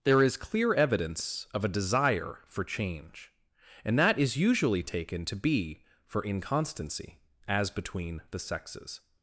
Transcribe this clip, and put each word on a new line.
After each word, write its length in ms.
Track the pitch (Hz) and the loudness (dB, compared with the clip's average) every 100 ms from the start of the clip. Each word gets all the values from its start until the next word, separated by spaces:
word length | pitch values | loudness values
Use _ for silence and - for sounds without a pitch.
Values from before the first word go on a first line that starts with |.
There 200 | 139 135 | 6 6
is 120 | 135 | 6
clear 380 | - - 214 233 | 2 -4 0 2
evidence 720 | 180 147 104 80 85 - - - | 4 4 2 0 -4 -8 -10 -6
of 120 | 104 | -2
a 100 | 101 | 0
desire 640 | 95 95 120 139 95 80 - | 0 0 2 4 2 -4 -12
for 180 | - - | -10 -6
change, 680 | 92 - 98 80 - - - _ _ _ - - | -4 -2 -4 -4 -12 -20 -20 _ _ _ -20 -8
and 160 | 113 120 | 0 4
that 180 | 185 214 | 4 4
is 200 | 139 127 | 2 4
usually 440 | 202 247 131 95 | 2 4 4 2
taken 440 | 82 90 82 87 | 0 -4 -4 -6
to 100 | 85 | -4
be 480 | 98 151 139 80 - _ _ | -2 0 0 -2 -8 _ _
for 180 | _ 107 | _ -4
inconstancy, 1000 | 104 98 - 143 156 - 73 - - - _ _ - | -2 -4 0 -2 -2 -6 -8 -8 -12 -18 _ _ -4
as 200 | 101 101 | -2 0
between 520 | - - 95 85 82 - | -4 -6 -6 -6 -8 -8
the 80 | 92 | -10
sexes. 600 | - 82 - - - - _ _ | -6 -8 -8 -14 -14 -16 _ _